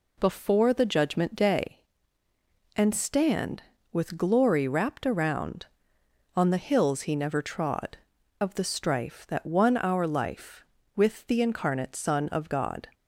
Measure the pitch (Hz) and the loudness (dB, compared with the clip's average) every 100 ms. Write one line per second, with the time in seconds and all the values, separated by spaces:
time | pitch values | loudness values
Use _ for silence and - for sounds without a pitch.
0 | _ _ 196 - - 202 233 247 233 160 | _ _ -2 -2 0 4 4 4 2 2
1 | 147 - 170 - 208 175 - _ _ _ | 0 0 -2 2 2 2 -2 _ _ _
2 | _ _ _ _ _ _ _ - 214 214 | _ _ _ _ _ _ _ 0 0 0
3 | - 277 320 208 - - - _ _ 175 | -2 0 2 0 -4 -10 -16 _ _ -6
4 | 165 165 180 233 262 156 135 147 226 - | -6 -2 2 4 4 2 0 0 -2 -4
5 | 269 190 156 139 80 - - _ _ _ | -2 0 0 -2 -6 -10 -16 _ _ _
6 | _ _ _ - 180 180 - 277 147 135 | _ _ _ 2 2 2 0 2 2 0
7 | - 147 147 151 - - 151 - - - | -2 -2 0 -2 -4 -4 -2 -2 -6 -14
8 | _ _ _ _ 196 - 185 - 180 131 | _ _ _ _ -4 -4 -6 -4 -2 -2
9 | 117 - - 156 151 170 226 247 185 185 | -4 -12 -8 -8 -2 2 4 2 0 0
10 | 165 147 117 - - - _ _ _ - | 0 -2 -4 -8 -18 -20 _ _ _ 0
11 | 214 - - 233 233 220 160 131 - - | 0 0 -2 0 0 0 -2 -2 -6 -6
12 | - 147 147 160 156 139 120 50 - _ | -2 0 0 -4 -2 -4 -4 -8 -14 _